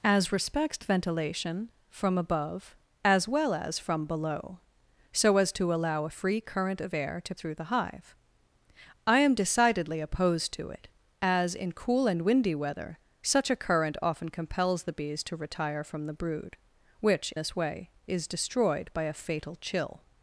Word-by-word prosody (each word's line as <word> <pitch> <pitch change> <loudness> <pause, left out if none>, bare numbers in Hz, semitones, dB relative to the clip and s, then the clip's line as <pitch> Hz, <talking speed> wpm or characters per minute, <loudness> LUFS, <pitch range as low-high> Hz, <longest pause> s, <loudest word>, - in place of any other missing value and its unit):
As 200 -4 +5
respects 290 - 0
ventilation 175 +1 -1 0.2
from 190 -3 0
above, 170 +1 -3 0.3
as 195 -1 +7
well 290 +4 +2
as 160 - -3
from 160 -3 -2
below, 160 +2 -4 0.5
so 210 -3 +6
as 195 -1 +5
to 180 -3 0
allow 165 -2 0
a 155 - -8
free 195 +3 0
current 190 -3 -3
of 175 - -6
air 150 +3 -3
to 190 - -6
through 160 -3 -7
the 165 - -8
hive, 245 +7 -3 0.9
I 235 +4 +8
am 285 -2 +7
decidedly 195 -6 +3
opposed 170 +2 +1
to - - -7
it, - - -15 0.3
as 180 -2 +2
in 180 -2 -5
cool 245 +8 +1
and 175 -6 +2
windy 215 -2 +4
weather, 145 +2 -6 0.2
such 275 -1 +4
a 255 - +4
current 160 -7 +1
often 165 -1 -1
compels 180 +2 -1
the 170 - -4
bees 150 0 -5
to 170 - -6
retire 150 -1 -4
from 150 0 -8
the 155 - -6
brood, 160 -1 -6 0.4
which 205 -8 +2
this 155 0 -4
way 170 0 -3 0.2
is 175 -4 -3
destroyed 215 +5 0
by 160 -1 -2
a 155 - -3
fatal 155 0 -6
chill. - - -4
175 Hz, 165 wpm, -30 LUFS, 155-195 Hz, 0.9 s, I